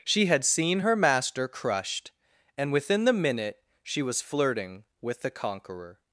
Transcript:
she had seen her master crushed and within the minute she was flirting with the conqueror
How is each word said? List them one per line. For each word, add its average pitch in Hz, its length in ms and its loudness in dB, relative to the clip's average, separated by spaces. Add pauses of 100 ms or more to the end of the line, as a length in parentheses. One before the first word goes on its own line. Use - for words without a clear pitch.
she 208 220 2
had 156 200 4
seen 175 360 2
her 220 160 2
master 135 520 2
crushed - 640 -4 (460)
and 143 160 0
within 202 320 2
the 247 80 6
minute 120 440 0 (260)
she - 180 -4
was 123 200 -2
flirting 110 640 -2 (180)
with 120 200 -6
the 131 100 -4
conqueror 95 680 -10 (140)